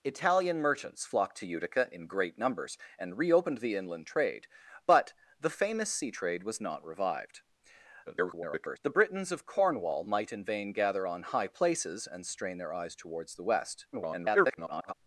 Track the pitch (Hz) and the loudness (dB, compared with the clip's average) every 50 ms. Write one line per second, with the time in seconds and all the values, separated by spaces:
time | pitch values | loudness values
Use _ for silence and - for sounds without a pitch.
0 | _ 139 139 - 175 185 180 190 185 180 170 160 147 147 143 - - - - - | _ -6 -6 0 2 4 4 4 4 2 0 2 2 0 0 0 -4 -12 -10 -10
1 | - - - 107 98 - - - 107 90 85 80 85 - - 131 123 - - 87 | -10 0 2 2 2 2 -2 -12 -8 -6 -4 -4 -4 0 2 0 0 0 -2 -14
2 | 82 78 90 98 92 85 - - 110 131 120 82 69 - - _ - - - - | -12 -4 0 0 0 0 0 0 0 0 0 0 -6 -8 -10 _ -16 -20 -10 -10
3 | 92 90 90 113 165 175 165 175 175 180 143 113 113 120 104 98 95 87 85 82 | -8 -8 -2 -2 4 6 6 6 6 4 -4 -2 -2 0 0 -2 -2 -4 -6 -8
4 | 80 - - 160 143 92 60 57 - _ - - - - - - _ - 175 143 | -8 -4 0 0 0 0 -2 -6 -14 _ -20 -20 -20 -20 -20 -2 _ 8 8 8
5 | - - - _ _ _ _ _ - 160 - - 196 208 226 220 214 208 - - | 8 4 -10 _ _ _ _ _ -4 -4 0 0 0 0 0 -2 -2 -2 -2 -2
6 | 151 120 - - 95 87 87 87 92 107 110 - 110 87 76 71 73 80 80 95 | -4 -4 -4 -2 -2 -2 -2 -2 -4 -6 -6 -4 -4 -4 -6 -6 -8 -12 -2 0
7 | 98 92 78 67 - _ - - _ _ _ _ _ - - - - - - - | 0 0 0 -2 -6 _ -16 -20 _ _ _ _ _ -20 -20 -20 -20 -20 -20 -16
8 | - - - - 90 90 85 85 - - - 78 - 76 65 - - 143 139 185 | -14 -10 -2 -2 -2 -2 -2 -6 -6 -4 -4 -4 -4 -6 -8 -2 -4 2 6 6
9 | 214 214 185 196 190 175 180 156 - - - 202 196 185 151 110 87 82 71 76 | 4 4 4 -6 -4 -4 -6 -6 -6 -4 2 4 4 4 4 2 0 -2 -2 -2
10 | 87 104 104 104 107 - 117 104 95 113 107 104 101 101 98 110 104 101 98 98 | -2 0 0 0 0 -2 -6 -8 -4 -2 -2 -2 -2 -4 2 2 4 4 4 2
11 | 95 90 87 90 85 - - 120 104 95 _ - 180 175 165 - - 82 85 110 | -2 -2 -4 -4 -6 -2 -2 0 -2 -2 _ 2 2 2 2 0 -2 -6 -6 -8
12 | - - - 90 90 - - - 107 92 90 90 87 78 82 87 85 85 - - | -10 -10 -10 -10 -10 -10 -8 -6 -6 -6 -6 -6 -6 -6 -4 -6 -6 -8 -10 -14
13 | - 85 80 82 82 - - - 87 107 110 80 - - - - - _ - 113 | -12 -8 -6 -6 -6 -8 -12 -6 0 2 2 2 2 -4 -12 -14 -14 _ -8 -6
14 | 87 80 80 92 85 104 107 202 185 - - - 82 - - - - - - _ | -4 -4 -4 -2 0 4 6 6 6 4 2 -2 -10 -8 -8 -8 -8 -10 -14 _
15 | _ | _